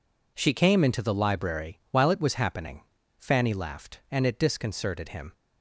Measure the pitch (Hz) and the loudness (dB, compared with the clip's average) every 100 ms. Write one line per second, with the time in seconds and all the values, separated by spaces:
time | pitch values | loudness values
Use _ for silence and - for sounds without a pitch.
0 | _ _ _ - 156 127 180 202 135 120 | _ _ _ -2 0 4 4 6 4 2
1 | 104 98 104 98 92 80 78 - _ 131 | -2 0 0 0 -2 -4 -8 -14 _ 2
2 | 143 196 147 - 104 - 80 - _ _ | 4 2 -2 0 -2 -4 -10 -14 _ _
3 | _ _ - 135 117 98 80 71 - - | _ _ 0 2 2 0 -6 -10 -16 -20
4 | _ 139 127 110 156 - 117 - 104 85 | _ -2 -2 0 -2 -2 -6 -4 -6 -6
5 | 82 85 69 _ _ _ | -10 -12 -14 _ _ _